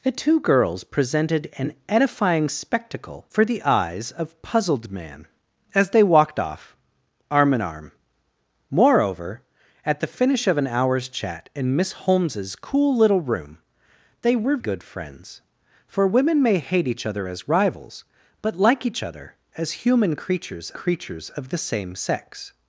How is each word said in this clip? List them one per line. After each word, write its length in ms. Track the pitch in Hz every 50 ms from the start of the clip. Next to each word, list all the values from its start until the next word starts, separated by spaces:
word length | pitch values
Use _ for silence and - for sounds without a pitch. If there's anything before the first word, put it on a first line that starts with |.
| _
The 80 | 262
two 280 | 254 - - 294 320 311
girls 440 | - - 143 127 110 87 87 95 -
presented 680 | _ - 151 135 123 147 151 160 151 165 151 143 147 - -
an 140 | 165 156 - _ _
edifying 640 | - 208 226 269 254 - - 214 185 170 156 156 147
spectacle 760 | - - - _ - 226 233 _ - - - - - 135 - _
for 160 | - 208 220
the 160 | 214 240 190
eyes 480 | - 143 127 107 90 82 87 98 113 -
of 320 | - - 165 - _ _
puzzled 480 | - - - 226 202 180 151 120 110 98
man 380 | 95 92 82 76 71 73 80 _ _ _ _ _ _ _ _ _ -
as 160 | 196 196 -
they 100 | - 226
walked 380 | 208 190 170 151 156 - - -
off, 360 | 87 78 76 - - - _ _ _ _ _ _ _ _ _ _ _ _
arm 240 | 147 143 143 143 135
in 80 | 117
arm; 300 | 101 85 78 78 78 78 _ _ _ _ _ _ _ _ _ _ _ _ _ _ _ _
moreover, 720 | 135 156 233 285 269 170 113 98 92 - 85 90 92 - _ _ _ _ _ _ _ _ _
at 140 | 156 147 -
the 80 | -
finish 400 | - - - 247 262 277 226 -
of 100 | 202 165
an 80 | 147 139
hour's 420 | 131 120 123 131 131 131 131 127
chat 420 | 127 - - - 95 85 82 _ - _
in 200 | 143 131 127 131
Miss 160 | 151 185 -
Holmes's 640 | - - - - 190 185 180 151 - 104 95 95 -
cool 420 | _ - - - 285 285 285 269
little 240 | 233 220 214 202 185
room 380 | 156 123 113 87 73 73 76 _ _ _ _ _ _ _ _ _ _ _ _ _ -
they 120 | 233 254
were 220 | 233 214 262 294
good 280 | 254 - 107 98 90 -
friends, 560 | - - 98 82 73 69 62 - - - - _ _ _ _ _ _ _ _ _ _
for 180 | - 196 196
women 340 | 190 190 247 269 311 330 294
may 180 | 269 233 202 175
hate 280 | 135 - 185 180 160
each 180 | 131 113 - -
other 220 | 113 98 104 95
as 220 | 90 90 87 - -
rivals 560 | 156 185 208 185 110 78 65 58 - - - _ _ _ _ _ _ _
but 160 | - 220 175
like 280 | 170 196 220 269 262 -
each 180 | 127 - -
other 320 | - 87 78 76 69 73 _ _ _ _ _
as 260 | - 165 156 - -
human 320 | - 240 254 240 220 175 151
creatures 560 | - - - 185 175 - - - 85 85 -
creatures 580 | - - - 175 175 165 - - 87 80 80 - -
of 140 | - 131 127
the 80 | -
same 360 | 170 - - - 104 95 90 90
sex. 600 | - - - 151 - - _ - - - - _ _ _